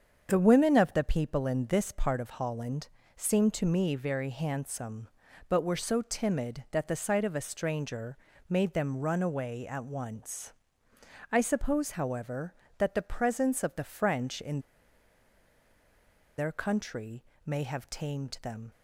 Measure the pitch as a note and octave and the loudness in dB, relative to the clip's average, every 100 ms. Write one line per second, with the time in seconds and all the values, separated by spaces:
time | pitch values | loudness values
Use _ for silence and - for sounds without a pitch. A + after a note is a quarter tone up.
0 | _ _ - F#3 F#3+ B3+ D#4 C4+ F3+ D#3 | _ _ 0 6 8 8 8 6 6 2
1 | D3 E3 D3+ C#3+ C3 B2+ A#2+ F#3+ - - | 2 2 2 0 0 0 2 0 0 0
2 | D3 B2+ A#2+ - B2 A#2 A#2+ C#3+ - - | 0 0 -4 -4 -4 -4 -4 -6 -8 -20
3 | _ - - G#3+ G#3+ - F3 F3 F#3 C3+ | _ -8 0 4 4 4 2 2 2 0
4 | C#3 C3+ C3+ B2+ D#3+ C#3 C#3 - A#2 A2 | -2 -2 -4 -4 -2 -2 -4 -8 -8 -10
5 | A#2 _ _ - - F3+ E3 F3 - A3+ | -14 _ _ -20 0 0 2 -4 0 -2
6 | A#3 - A3 D#3+ A#2+ A#2+ - D#3+ - D#3+ | -2 -2 0 0 -2 -8 -4 -4 -2 -4
7 | - G3+ G#3 D3+ - - D#3+ D#3 C#3 A#2 | 0 0 0 -4 -6 -4 -2 -2 -4 -6
8 | A#2 C3 - - - F#3 F#3+ E3 C#3+ C3 | -8 -12 -20 -20 -2 0 2 0 0 -2
9 | D3+ F3 F3+ C#3 B2 A#2+ B2 C3+ B2 C#3 | 0 0 0 -2 -4 -6 -6 -8 -6 -6
10 | A#2+ A2 - - - _ _ _ _ _ | -6 -8 -12 -12 -14 _ _ _ _ _
11 | - - - A#3 A#3+ C#4 - D4 C#4+ - | -20 -20 0 0 2 0 2 0 0 -2
12 | C3 B2 A#2 B2+ E3+ _ _ _ G3 G#3 | -2 -2 -4 -6 -6 _ _ _ 0 0
13 | - - A#3+ A#3+ C4 B3+ E3 - C#3 - | -4 0 0 2 0 2 -2 -4 -10 0
14 | G#3 C#3 B2+ - - D3 - _ _ _ | 0 2 -2 -6 -4 -4 -6 _ _ _
15 | _ _ _ _ _ _ _ _ _ _ | _ _ _ _ _ _ _ _ _ _
16 | _ _ _ - D3+ - - G#3 - A#2+ | _ _ _ -6 -4 -2 -2 -2 -2 -10
17 | A2 A#2 _ _ - C#3+ C3 C#3 - - | -10 -14 _ _ -4 -4 -2 -6 -8 -8
18 | D3+ C#3+ C3+ - B2 A2+ A2+ _ | -6 -6 -8 -8 -10 -10 -12 _